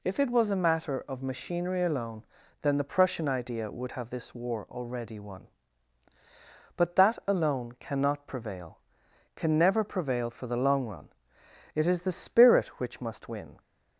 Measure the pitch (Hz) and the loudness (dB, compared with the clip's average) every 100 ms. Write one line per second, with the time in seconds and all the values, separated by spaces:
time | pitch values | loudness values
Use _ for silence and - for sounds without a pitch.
0 | 180 196 262 240 214 190 170 160 - 135 | -2 0 2 2 2 2 2 2 0 -4
1 | - 131 131 131 - 175 175 185 180 139 | -4 -6 -4 -6 -4 -4 -2 0 0 0
2 | 117 110 - - - _ 147 143 139 - | -4 -10 -14 -20 -20 _ 0 0 0 2
3 | 185 - 151 131 123 117 107 - 127 - | 2 2 -2 -2 -2 -4 -4 -6 -6 -6
4 | 120 127 - 120 120 113 - 123 120 123 | -6 -8 -8 -8 -4 -4 -6 -8 -6 -6
5 | 113 107 101 95 98 _ _ _ _ _ | -6 -10 -10 -12 -14 _ _ _ _ _
6 | - _ - - - - - - 170 - | -20 _ -20 -20 -20 -20 -20 -2 0 4
7 | 196 233 - 190 156 135 120 - - 139 | 4 4 -2 0 2 0 -6 -12 -4 0
8 | 139 147 - 127 113 92 85 - _ _ | 0 -2 -6 -6 -6 -8 -10 -16 _ _
9 | _ _ _ - 160 156 175 208 208 190 | _ _ _ -4 0 4 4 2 -2 -4
10 | 139 123 120 - 120 120 135 139 120 82 | -2 -2 -2 -6 -4 0 2 2 -2 -8
11 | - _ _ _ - - - - 160 180 | -14 _ _ _ -20 -20 -8 -2 0 2
12 | 185 175 - - 247 160 - - 120 - | 0 0 2 8 8 8 2 -6 -6 -4
13 | 117 - - 110 78 - _ _ _ | -6 -6 -8 -8 -8 -16 _ _ _